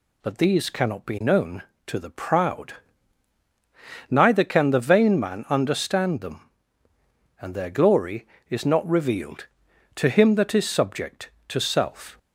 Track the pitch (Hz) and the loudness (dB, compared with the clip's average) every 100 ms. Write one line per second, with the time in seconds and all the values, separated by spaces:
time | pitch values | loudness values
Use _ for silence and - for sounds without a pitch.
0 | _ _ 110 104 180 180 - - 120 101 | _ _ -10 0 2 2 -2 -2 -2 -2
1 | - 104 117 185 85 87 - _ - 98 | -8 -4 2 2 0 -10 -16 _ -10 -10
2 | 87 - - 165 175 - - - _ _ | -10 -14 0 0 0 -6 -14 -20 _ _
3 | _ _ _ _ _ _ _ _ - - | _ _ _ _ _ _ _ _ -20 -20
4 | - 131 202 208 180 170 143 135 123 190 | -2 4 4 4 2 2 4 2 4 4
5 | 226 185 95 95 - 139 131 143 - 190 | 6 2 -2 -8 -2 0 0 -2 -2 -2
6 | 185 139 90 80 _ _ _ _ _ _ | -2 -4 -8 -12 _ _ _ _ _ _
7 | _ _ _ _ 95 95 90 92 185 180 | _ _ _ _ -10 -8 -6 2 4 4
8 | 87 110 _ _ _ 123 143 160 165 170 | -2 -10 _ _ _ -4 0 0 2 0
9 | 139 101 73 - - _ _ _ _ - | 0 -2 -6 -16 -20 _ _ _ _ -2
10 | 147 202 220 208 202 214 - - 104 - | 2 4 4 2 0 -2 -2 -2 -2 -6
11 | 78 _ - _ - 135 - - 92 - | -12 _ -20 _ -8 -6 -2 -2 -2 -8
12 | - - _ | -20 -20 _